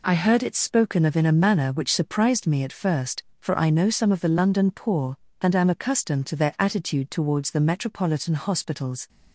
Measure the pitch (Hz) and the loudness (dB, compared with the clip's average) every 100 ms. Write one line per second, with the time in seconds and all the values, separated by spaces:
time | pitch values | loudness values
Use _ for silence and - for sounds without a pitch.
0 | - 175 190 233 247 - - 226 220 175 | 0 0 2 2 0 -4 0 0 2 2
1 | 156 160 160 156 196 185 135 135 131 - | 2 2 4 4 4 2 0 -2 -4 -2
2 | 165 - 233 247 - 143 135 - 196 151 | -2 0 0 2 0 0 -2 -4 -2 0
3 | 127 - - _ - 180 160 156 196 - | -2 -10 -16 _ -4 0 2 2 2 0
4 | 208 190 170 165 190 196 190 - - 170 | 0 2 0 2 2 2 0 -2 -2 -2
5 | 131 139 - _ 185 185 180 175 - 269 | -2 -8 -16 _ 0 2 2 0 -2 -4
6 | - 143 135 147 147 - 196 202 - 139 | -2 -4 -2 -2 -2 0 -2 -2 -4 -4
7 | 139 - 147 147 139 151 151 175 226 - | -4 -4 -2 -2 -2 0 0 0 -6 -4
8 | 180 151 - 151 - 175 - 147 131 127 | -2 -2 -2 -4 -2 -4 -6 -6 -6 -8
9 | - _ - | -14 _ -20